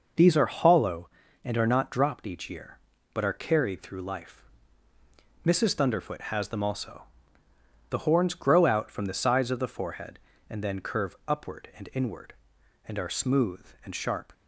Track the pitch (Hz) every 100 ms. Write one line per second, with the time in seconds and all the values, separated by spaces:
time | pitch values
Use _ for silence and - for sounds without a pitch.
0 | _ - 180 151 117 - 165 175 104 85
1 | 90 _ _ _ 123 120 113 127 - 123
2 | 143 131 104 85 - 85 - - _ _
3 | _ - 101 - - 160 117 92 - 95
4 | 92 92 - - - _ _ _ _ _
5 | _ _ _ _ 165 175 220 - 135 104
6 | - 85 - 107 101 107 104 101 - -
7 | - _ _ _ _ _ _ _ _ 110
8 | - 165 180 - 135 170 156 110 - -
9 | 98 95 127 127 123 123 127 - 87 -
10 | 87 - _ _ _ 107 98 98 - 110
11 | 98 - - 147 - 78 - - - 131
12 | 127 85 - - _ _ _ _ - 104
13 | 90 - 127 139 107 87 - - - -
14 | - 98 - _